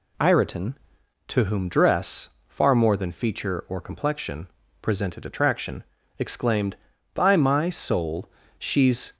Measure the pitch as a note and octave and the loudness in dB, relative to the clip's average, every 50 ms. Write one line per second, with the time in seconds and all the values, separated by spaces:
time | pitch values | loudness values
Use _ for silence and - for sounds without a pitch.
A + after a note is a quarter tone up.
0 | _ _ _ _ D3 F3 F#3 C#3 G2+ - - F2+ F2+ A2+ C3+ _ _ _ _ _ | _ _ _ _ 2 4 4 4 2 0 -2 -6 -6 -6 -6 _ _ _ _ _
1 | _ _ _ _ _ - - C3 A2 F#2+ G#2+ G2 F#2 F2+ - C#3+ F3+ D#3 F#2+ E2+ | _ _ _ _ _ -2 0 0 2 2 0 -2 -2 0 2 4 4 4 4 2
2 | - - - - - - _ _ _ _ _ - D3+ C#3+ C3 A#2+ A2+ A2 G#2 G2 | -2 -6 -10 -10 -12 -16 _ _ _ _ _ 2 2 4 4 6 4 4 4 2
3 | G2 F2 F2 - - A2+ F#2+ - - G2 F#2 - - - F#2+ F2+ - - F#2 F2+ | 0 -4 -4 -2 -4 -4 -4 -4 -4 -4 -4 -4 -6 -6 -8 -8 -6 -8 -8 -4
4 | - D3 D3 - - - D2 D2+ E2 - _ _ _ _ _ _ - A2+ G#2 F#2 | -2 -4 -4 -4 -8 -8 -8 -8 -10 -14 _ _ _ _ _ _ -4 -4 -2 -2
5 | G2+ F#2 - - D2+ E2 - - C#3+ C#3+ A#2+ - - - C#2 - - _ _ _ | -2 -4 -4 -8 -12 -12 -4 -2 0 0 0 -2 -8 -10 -10 -10 -12 _ _ _
6 | _ _ _ - A#2+ - - - - A#2+ A2 G#2 G#2 G2+ - _ _ _ _ _ | _ _ _ -8 -6 -6 -4 -2 0 0 0 0 0 -2 -4 _ _ _ _ _
7 | _ _ _ - E3+ F#3+ G3+ F3 C#3 C3+ C#3 D3 D#3+ F3+ E3+ - - - A2+ F2+ | _ _ _ 0 2 4 4 4 4 2 2 0 0 -2 -4 -6 -4 -2 -2 -2
8 | E2 D#2+ D#2 F2 G2 _ _ _ _ _ _ _ - - - C#3+ C3+ B2+ B2 - | 0 -2 -6 -6 -8 _ _ _ _ _ _ _ -10 -2 2 2 4 4 2 0
9 | - - _ | -4 -8 _